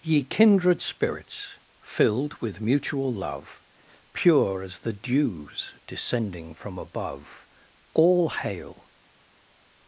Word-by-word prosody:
Ye 155 -3 +3
kindred 180 +2 +5
spirits, - - -4 0.2
filled 130 +7 +1
with 110 -2 -6
mutual 135 +2 0
love, 100 -5 -7 0.5
Pure 120 - +4
as 95 -2 -8
the 115 +3 -4
dews 110 - -2
descending 90 -9 -3
from 90 +2 -10
above, - - -8 0.5
All 175 0 +5
hail! - - -6
125 Hz, 95 wpm, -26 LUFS, 95-160 Hz, 0.5 s, kindred